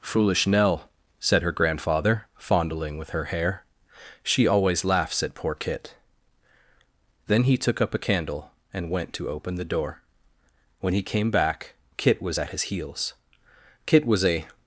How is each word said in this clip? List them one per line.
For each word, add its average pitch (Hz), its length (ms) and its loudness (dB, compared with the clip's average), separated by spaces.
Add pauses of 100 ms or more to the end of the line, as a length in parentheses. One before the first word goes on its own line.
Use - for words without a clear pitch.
"Foolish 104 460 2
Nell," 98 420 2 (300)
said - 240 2
her 85 100 -2
grandfather, 80 720 0 (120)
fondling 80 600 -2
with 78 120 -10
her 80 160 -6
hair. 87 400 -4 (580)
"She - 240 2
always 95 380 2
laughs 90 360 0
at 71 140 -6
poor 80 180 -4
Kit." - 420 -8 (1300)
Then 110 160 4
he 127 140 4
took - 240 0
up 107 120 0
a 107 60 -2
candle, 76 520 -2 (220)
and 85 160 -4
went 87 240 -4
to 64 160 -6
open 90 260 -6
the 90 100 -4
door. 78 360 -4 (800)
When 92 140 0
he 98 80 2
came 107 280 -2
back 82 460 0 (220)
Kit - 240 2
was 82 180 -2
at 76 140 -4
his - 120 -4
heels. 78 520 -6 (720)
Kit 151 180 6
was 101 180 2
a 82 240 2 (180)